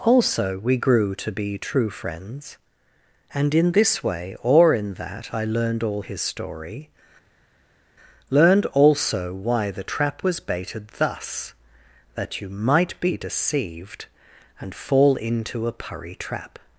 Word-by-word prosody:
Also, 230 - +3
we 125 +6 +1
grew 115 -6 +3
to 105 +3 -6
be 100 0 -5
true 120 -1 0
friends, 110 - -10 0.8
and 145 +1 +1
in 170 +2 +4
this 215 +2 +4
way 90 +2 -4
or 155 +7 +7
in 105 -3 -3
that 95 +5 -9
I 110 -1 -3
learned 115 +1 -1
all 105 -2 -2
his 100 - -8
story, 85 - -6 1.4
learned 170 +9 +6
also 140 -11 +3
why 105 +1 -1
the 95 0 -9
trap 145 - -3
was 180 -2 0
baited 105 +4 -6
thus, - - -4 0.6
that - - -5
you 100 - -9
might 135 - +1
be 180 0 0
deceived 95 - -3 0.5
and - - -9
fall 135 0 +4
into 115 0 -3
a - - -4
purry 85 +2 -11
trap. - - -8
115 Hz, 135 wpm, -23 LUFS, 100-145 Hz, 1.4 s, or